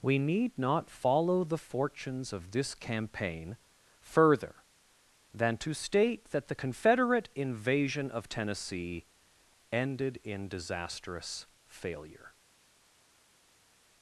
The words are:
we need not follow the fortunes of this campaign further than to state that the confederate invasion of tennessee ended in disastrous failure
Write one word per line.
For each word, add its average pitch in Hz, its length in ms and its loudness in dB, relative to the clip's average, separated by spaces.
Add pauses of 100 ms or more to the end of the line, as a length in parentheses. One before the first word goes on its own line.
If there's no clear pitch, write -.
we 135 160 4
need 175 400 0
not 135 320 2
follow 170 540 2
the 160 140 -2
fortunes 135 760 -4
of 92 200 -8
this 135 220 -2
campaign 101 840 -6 (420)
further - 640 4 (720)
than 113 240 2
to 160 160 -4
state 214 580 0
that 143 160 -2
the 143 80 -6
confederate 233 800 2
invasion 135 760 0
of 113 200 -6
tennessee 90 760 -4 (640)
ended 131 520 -2
in 98 240 -6
disastrous 87 960 -8 (200)
failure - 680 -12 (1700)